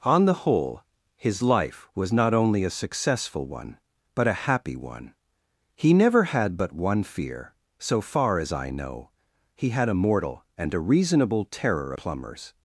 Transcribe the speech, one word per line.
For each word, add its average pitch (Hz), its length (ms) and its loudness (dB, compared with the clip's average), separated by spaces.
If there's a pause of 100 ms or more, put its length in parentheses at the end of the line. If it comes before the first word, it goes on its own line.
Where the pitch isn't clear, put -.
On 165 220 6
the 190 80 4
whole, 80 480 0 (340)
his 107 280 -2
life 110 500 0
was 95 180 -4
not 113 220 2
only 110 300 2
a 92 80 -2
successful - 760 -4
one, 62 320 -12 (380)
but 120 120 2
a 110 60 2
happy 123 420 -4
one. 60 380 -14 (640)
He 156 180 4
never 226 300 6
had 107 340 -2
but 87 160 -4
one 95 300 0
fear, 64 500 -10 (240)
so 113 240 0
far 110 380 0
as 78 120 -4
I 65 200 -6
know: 65 400 -10 (440)
he 131 140 -4
had 120 200 0
a 107 40 0
mortal 92 500 0 (140)
and 78 160 -4
a 92 60 -2
reasonable 123 680 2
terror 71 500 -4
plumbers. 65 560 -10 (200)